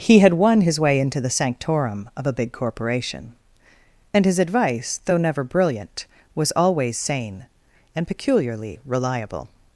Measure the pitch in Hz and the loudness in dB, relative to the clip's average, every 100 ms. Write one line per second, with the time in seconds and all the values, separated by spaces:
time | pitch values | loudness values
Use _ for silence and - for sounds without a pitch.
0 | - 220 190 170 214 226 170 156 156 139 | 8 8 8 6 4 4 2 2 2 2
1 | 139 143 123 - 135 123 - 156 123 101 | 0 -2 -4 -2 -2 -4 -2 -2 -2 -6
2 | 101 - 139 127 117 - 120 - 113 123 | -10 -6 -6 -4 -6 -4 -8 -6 -4 -4
3 | - 69 117 117 _ _ _ _ _ _ | -6 -12 -16 -20 _ _ _ _ _ _
4 | _ 208 190 180 170 233 185 120 - - | _ 2 2 2 0 0 0 -2 -6 -8
5 | - 175 165 143 127 175 180 113 98 - | -2 0 0 -2 -2 0 0 -2 -10 -16
6 | - _ _ - 151 - 180 170 123 117 | -16 _ _ -4 -2 2 2 2 -2 -4
7 | - 139 110 95 - _ _ _ _ 160 | -4 -4 -6 -12 -16 _ _ _ _ -8
8 | 165 - - 254 123 110 110 - 135 127 | -6 -4 0 0 0 -6 -10 -12 -4 -2
9 | 127 127 104 85 62 _ _ | -2 -4 -6 -10 -12 _ _